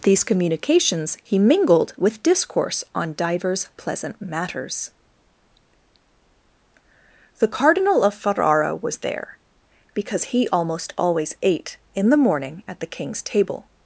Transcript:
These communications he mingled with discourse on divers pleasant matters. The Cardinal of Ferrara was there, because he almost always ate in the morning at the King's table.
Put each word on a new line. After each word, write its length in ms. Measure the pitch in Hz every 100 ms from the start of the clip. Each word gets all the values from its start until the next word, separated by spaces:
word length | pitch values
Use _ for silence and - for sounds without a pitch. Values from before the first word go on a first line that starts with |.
These 200 | - 190
communications 920 | - 185 175 160 - 339 - 165 156 -
he 160 | - 196
mingled 540 | 208 370 330 165 151 -
with 260 | 185 220
discourse 600 | 320 359 - 175 - - -
on 180 | - 165
divers 560 | 151 170 175 185 185 - -
pleasant 440 | - 165 - -
matters. 720 | 196 156 175 131 127 - - _ _ _ _ _ _ _ _ _ _ _ _ _ _ _ _ _ _ _ _ _ _ _ _ _
The 80 | 220
Cardinal 560 | - 285 339 392 349
of 100 | 202
Ferrara 600 | 208 202 196 156 151 151
was 240 | 156 - 151
there, 400 | - - - - _ _ _ _ _
because 320 | - 202 202
he 220 | - 240 247
almost 440 | 180 165 160 - -
always 380 | 180 165 156 -
ate 360 | 190 165 - - _
in 140 | - 208
the 80 | 294
morning 460 | 247 147 135 160 -
at 120 | 180
the 60 |
King's 380 | 160 - 139 -
table. 480 | - 208 196 - - _